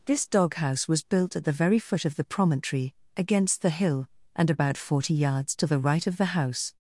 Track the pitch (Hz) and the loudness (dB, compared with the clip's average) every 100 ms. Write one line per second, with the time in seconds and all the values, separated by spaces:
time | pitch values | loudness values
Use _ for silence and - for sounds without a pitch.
0 | - 285 - 202 175 - 147 131 - 156 | 0 -2 2 2 2 0 -2 -2 0 -2
1 | - 190 180 165 156 147 170 220 - 180 | 2 0 0 -2 -2 0 2 2 0 -2
2 | 156 147 151 - 180 143 - 135 131 _ | -2 -4 -6 0 2 2 -2 -4 -4 _
3 | - - 180 202 190 - 185 156 190 135 | -12 -8 0 2 2 0 0 2 0 0
4 | 131 - - - 165 160 139 135 - 139 | -4 -14 -12 0 0 2 0 -2 -2 -2
5 | - 151 143 135 135 - 147 143 139 156 | 0 0 2 0 -4 -4 0 2 2 0
6 | 190 180 190 175 131 123 - _ _ _ | -2 -2 -2 0 -2 -4 -8 _ _ _